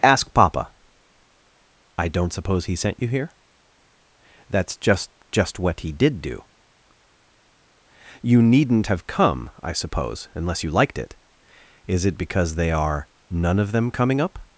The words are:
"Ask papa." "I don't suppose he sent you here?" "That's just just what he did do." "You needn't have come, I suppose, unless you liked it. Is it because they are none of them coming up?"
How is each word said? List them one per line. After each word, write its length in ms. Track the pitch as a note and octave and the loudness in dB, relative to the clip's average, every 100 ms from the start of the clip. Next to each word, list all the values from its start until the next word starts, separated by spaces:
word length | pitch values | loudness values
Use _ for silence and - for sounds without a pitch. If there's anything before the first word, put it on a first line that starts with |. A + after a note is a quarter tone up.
"Ask 300 | C3+ C3+ - | 4 2 2
papa." 380 | - F#2 C2+ - _ _ _ _ _ _ _ _ _ _ _ _ | 4 4 4 -8 _ _ _ _ _ _ _ _ _ _ _ _
"I 120 | - E2+ | -6 -4
don't 260 | F2 F2 | -2 -2
suppose 320 | - F2+ F#2 | -4 -2 -2
he 100 | F2+ | -2
sent 240 | F2 G#2 - | -4 -4 -4
you 80 | A#2+ | -4
here?" 260 | C3 D#3 _ _ _ _ _ _ _ _ _ _ _ _ | -4 -6 _ _ _ _ _ _ _ _ _ _ _ _
"That's 260 | G2 F2+ | -2 -2
just 360 | - - G2 - _ _ | -2 0 0 -2 _ _
just 280 | - F#2+ - | -2 -2 -2
what 220 | F2+ - | -2 -2
he 100 | D#2+ | -8
did 300 | D2+ D3 G#2+ | 0 0 0
do." 240 | C#2 G1+ - _ _ _ _ _ _ _ _ _ _ _ _ _ _ _ - - | -10 -12 -16 _ _ _ _ _ _ _ _ _ _ _ _ _ _ _ -20 -8
"You 180 | A#2+ A#2+ | 4 6
needn't 460 | A#2 B2+ C#3 A2+ | 8 6 4 2
have 220 | G#2+ F#2 - | 2 -2 -4
come, 420 | - D#3+ C2 A1+ - | 0 0 0 -10 -10
I 120 | - | -8
suppose, 560 | - - - B1 A1 - | -8 -4 -4 -4 -8 -12
unless 300 | E2 F2 E2+ | -6 -4 -4
you 80 | E2 | -2
liked 260 | E2+ C#3 - | 0 0 -2
it. 200 | A1+ - _ _ _ - - _ | -12 -16 _ _ _ -20 -20 _
Is 200 | - F#2 | -4 0
it 120 | F#2+ D2+ | 0 -2
because 380 | F2 G2 E2+ | -4 -2 -2
they 160 | D#2+ E2 | 0 -2
are 380 | D#2+ D2+ D2+ - _ _ | 0 -2 -4 -8 _ _
none 300 | E2+ E2+ F#2+ | -2 0 0
of 140 | G2+ | 0
them 180 | A2+ A#2+ | -2 -2
coming 300 | - B2 C3+ | -2 0 0
up?" 180 | E3+ - - | -2 -6 -18